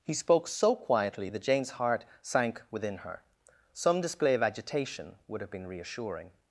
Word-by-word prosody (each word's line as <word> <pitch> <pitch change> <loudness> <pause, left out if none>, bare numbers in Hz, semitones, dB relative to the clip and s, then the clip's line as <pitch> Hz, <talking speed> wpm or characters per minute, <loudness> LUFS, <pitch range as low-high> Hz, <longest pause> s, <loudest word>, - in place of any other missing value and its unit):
He 160 - -3
spoke 165 +2 +4
so 215 +6 +4
quietly 100 - 0
that 110 +2 -8
Jane's 135 -1 +2
heart 120 -2 0 0.2
sank 120 -2 +1
within 105 -3 -5
her. - - -12 0.5
Some 175 +1 +3
display 170 -5 +2
of 125 - +3
agitation 140 -4 -3
would - - -7
have - - -10
been 95 -2 -10
reassuring. 90 -1 -8
125 Hz, 165 wpm, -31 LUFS, 105-165 Hz, 0.5 s, spoke